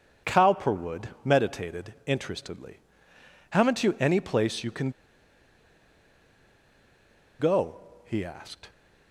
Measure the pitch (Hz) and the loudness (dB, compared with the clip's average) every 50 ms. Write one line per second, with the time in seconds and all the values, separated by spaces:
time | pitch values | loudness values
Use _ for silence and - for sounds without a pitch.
0 | _ _ _ _ _ - - 185 185 196 196 196 - 139 104 87 85 85 82 85 | _ _ _ _ _ 2 4 6 6 6 4 4 0 -2 -2 -2 -4 -8 -8 -8
1 | - - - - - 131 143 135 117 95 - - 92 85 80 87 90 - - - | -10 -14 -16 -8 2 4 4 4 4 0 -4 -6 -10 -8 -8 -10 -12 -12 -18 -12
2 | _ - 139 131 - - 92 - - - 87 - 64 - - - _ _ _ _ | _ -4 -4 -2 -4 -8 -10 -10 -10 -12 -14 -14 -14 -18 -20 -20 _ _ _ _
3 | _ _ - - - - - - - _ - 180 233 262 247 - - 202 - - | _ _ -20 -20 -20 -20 -20 -20 -18 _ 2 4 4 4 2 2 0 0 2 2
4 | 131 143 175 202 196 - - 113 110 113 - - - 117 - - 135 135 131 _ | 2 2 2 0 -2 0 0 0 0 0 -2 -6 -8 -8 -6 -4 -6 -6 -6 _
5 | _ _ _ _ _ _ _ _ _ _ _ _ _ _ _ _ _ _ _ _ | _ _ _ _ _ _ _ _ _ _ _ _ _ _ _ _ _ _ _ _
6 | _ _ _ _ _ _ _ _ _ _ _ _ _ _ _ _ _ _ _ _ | _ _ _ _ _ _ _ _ _ _ _ _ _ _ _ _ _ _ _ _
7 | _ _ _ _ _ _ _ - 147 160 190 180 92 82 - - - - - - | _ _ _ _ _ _ _ 0 2 2 4 2 0 -2 -8 -18 -20 -20 -20 -20
8 | - - - 107 92 87 73 - - - - _ - - _ _ _ _ _ _ | -10 -4 -4 -4 -4 -6 -10 -14 -18 -18 -18 _ -20 -20 _ _ _ _ _ _
9 | _ _ | _ _